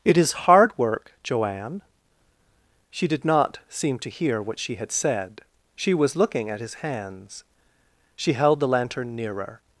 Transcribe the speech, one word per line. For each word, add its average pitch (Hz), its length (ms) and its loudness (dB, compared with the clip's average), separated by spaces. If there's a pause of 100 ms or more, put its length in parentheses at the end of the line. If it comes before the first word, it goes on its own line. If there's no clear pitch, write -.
"It 175 140 6
is 170 140 4
hard 202 460 6
work, 113 340 -2 (120)
Joanne." 107 580 -4 (1080)
She - 180 -4
did 151 160 -2
not 156 360 2 (100)
seem 135 300 -4
to - 100 -10
hear 117 320 -2
what 107 180 -8
she - 160 -8
had 104 160 -8
said. 107 500 -4 (340)
She - 180 0
was 151 220 2
looking 135 340 -2
at 107 100 -6
his 113 160 -10
hands. 101 680 -10 (720)
She - 180 -2
held 147 260 2
the 139 80 0
lantern 123 480 -2
nearer. 107 460 -8 (200)